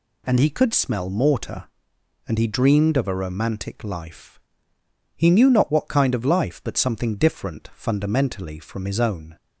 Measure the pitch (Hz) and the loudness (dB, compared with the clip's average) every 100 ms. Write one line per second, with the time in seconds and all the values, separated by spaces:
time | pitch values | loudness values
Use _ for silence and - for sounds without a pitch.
0 | _ _ - 123 147 - 254 - - 104 | _ _ 0 2 2 2 0 0 -2 -4
1 | 92 101 143 131 - 110 - _ _ _ | -2 2 2 2 -2 -10 -12 _ _ _
2 | _ _ - 113 113 110 135 147 156 147 | _ _ -4 -2 0 2 4 4 4 0
3 | 101 95 92 92 117 107 - - 104 90 | -2 -4 -4 -2 -4 -4 -8 -10 -8 -8
4 | 82 - - _ _ _ _ _ _ _ | -10 -16 -20 _ _ _ _ _ _ _
5 | _ _ 170 185 269 233 - 151 - 143 | _ _ 4 6 6 4 2 0 0 0
6 | 135 120 123 180 107 - - - 127 113 | 2 0 0 0 -2 -6 -6 -4 -2 -2
7 | 120 101 156 - 92 76 - - - 104 | -4 2 0 0 -8 -8 -16 -8 -4 -2
8 | 101 120 139 107 82 78 - 98 95 101 | 0 0 -2 -4 -10 -12 -12 -8 -4 0
9 | 117 87 80 82 _ _ | -2 -2 -12 -20 _ _